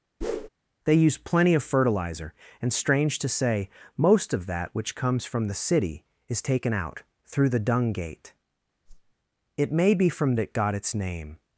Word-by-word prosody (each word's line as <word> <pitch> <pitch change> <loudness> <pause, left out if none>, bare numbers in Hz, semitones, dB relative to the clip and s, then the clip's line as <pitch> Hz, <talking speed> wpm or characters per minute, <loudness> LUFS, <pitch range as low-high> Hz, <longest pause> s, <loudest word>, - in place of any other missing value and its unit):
They 155 - +5
use 160 -3 +5
plenty 175 0 +3
of 150 - +2
fertilizer 95 - 0 0.3
and, 125 0 -1
strange 140 +3 +2
to 140 - -2
say, 115 -6 0 0.3
most 190 +7 +4
of 90 - -2
that 90 -1 -5
which 110 0 -5
comes 125 -2 -1
from 115 -3 -3
the 100 - -5
city 95 - -1 0.2
is 120 - -2
taken 130 -4 -1
out 90 -8 -5 0.2
through 140 -1 +1
the 120 -2 +1
Dung 120 0 +1
Gate. 85 -5 -10 1.3
It 145 0 0
may 180 +6 +5
be 185 -2 +3
from 140 -5 0
it 110 - -3
got 105 -3 0
its 100 +3 -3
name. 85 -6 -6
120 Hz, 165 wpm, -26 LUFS, 100-145 Hz, 1.3 s, They